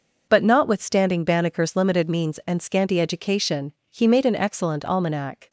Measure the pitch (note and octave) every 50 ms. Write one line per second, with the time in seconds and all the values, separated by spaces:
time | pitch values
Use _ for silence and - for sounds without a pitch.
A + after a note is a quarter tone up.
0 | _ _ _ _ _ _ A3 G3 F3+ G#3+ A#3 C#4 - - G#3 - - - - G3
1 | F#3+ F#3+ F#3 E3+ D#3+ F3 E3+ E3+ E3+ E3+ - - E3 D#3+ - F#3+ F#3+ F#3+ F3+ F3+
2 | E3 D#3+ E3 E3+ E3 D#3 D#3 - - - F3+ E3+ - - - F#3+ G3 F#3+ F#3+ E3+
3 | E3 E3 - - - - G3 G#3 - - D#3+ C#3+ C#3 D3 _ _ _ _ _ -
4 | A#3 A3+ A#3+ B3+ C4+ B3 G#3 - F#3+ G#3 - - F#3 E3 D#3 D3 - - F#3 F#3
5 | F3 D#3+ D3+ C#3+ C#3 C3+ - _ - _